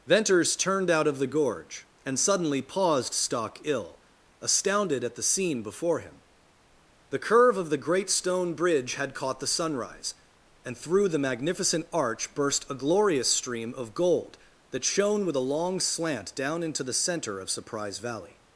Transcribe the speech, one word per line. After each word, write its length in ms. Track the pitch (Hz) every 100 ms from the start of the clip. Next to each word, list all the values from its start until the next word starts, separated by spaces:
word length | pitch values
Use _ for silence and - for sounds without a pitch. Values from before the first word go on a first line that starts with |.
| -
Venters 480 | 190 196 185 156
turned 340 | - 180 196 180
out 160 | 160
of 140 | 151 135
the 80 | 139
gorge, 600 | 143 135 90 - - - _
and 140 | 135 131
suddenly 440 | - 196 160 139
paused 520 | 123 190 185 143 113
stock 460 | - - 127 107 -
ill, 360 | 151 131 85 - - _ _ _
astounded 640 | - - 202 202 196 131
at 120 | 117
the 80 | -
scene 380 | - - 185 131
before 380 | 107 - 170 143
him. 220 | 90 - _ _ _ _ _ - _ _ _
The 80 | 139
curve 360 | - 226 247
of 140 | 190 165
the 80 | 151
great 320 | 135 185 196
stone 460 | - 180 180 180
bridge 400 | 147 175 151 123
had 180 | - 139
caught 260 | - 135 127
the 80 | 135
sunrise, 680 | - 160 139 98 76 - - _ _ _ _
and 100 | 131
through 340 | 117 143 190 196
the 100 | 156
magnificent 680 | 135 123 147 180 185 165 160
arch 400 | 170 123 110 -
burst 360 | - 143 135 -
a 60 |
glorious 540 | 135 139 185 208 143 113
stream 440 | - 131 117 113
of 180 | 127 117
gold 460 | 131 180 143 - - - _ _
that 140 | 131
shone 400 | - - 202 214
with 100 | 190
a 140 | 139 127
long 300 | 147 175 185
slant 540 | - - 165 123 95
down 300 | - 135 170
into 200 | 165 143
the 100 | 127
center 460 | 113 - 170 - 98
of 120 | 92
Surprise 480 | - - 110 104 95
Valley. 420 | 120 110 87 - _